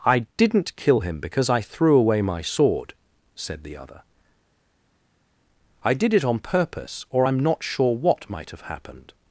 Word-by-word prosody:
"I 125 -2 +3
didn't 220 -5 +2
kill 125 -6 +3
him 85 -3 -7
because 130 - -2
I 120 -1 +3
threw 145 +7 +3
away 110 -3 +3
my 90 -4 -4
sword," - - 0 0.4
said 75 - -9
the 75 0 -13
other. 65 -2 -19 1.8
"I 125 - +2
did 225 - 0
it 205 - +4
on 120 -2 0
purpose 180 - -4
or 130 0 +2
I'm 130 0 +1
not 160 +3 0
sure 125 -3 0
what - - -1
might - - -11
have - - -17
happened." - - -14
125 Hz, 170 wpm, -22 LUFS, 105-155 Hz, 1.8 s, it